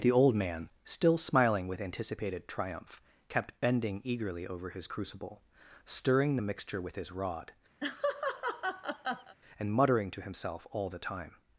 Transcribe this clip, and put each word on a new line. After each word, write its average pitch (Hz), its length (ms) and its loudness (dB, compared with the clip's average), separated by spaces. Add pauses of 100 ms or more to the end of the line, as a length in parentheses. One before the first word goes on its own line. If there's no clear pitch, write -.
The 123 100 8
old 127 220 8
man, 87 380 -2 (120)
still - 320 4
smiling 117 520 4
with 92 120 -4
anticipated 98 680 -4
triumph, - 520 -6 (300)
kept - 320 -2
bending 113 420 2
eagerly 101 440 -2
over 90 240 -6
his 92 160 -8
crucible, - 560 -6 (420)
stirring 135 520 2
the 107 120 0
mixture - 320 -6
with 90 160 -6
his 85 160 -6
rod, 90 400 -4 (2000)
and 104 140 -2
muttering 117 400 4
to 98 100 -10
himself 92 480 -6
all 101 180 -2
the 90 140 -8
time. 90 320 -8 (240)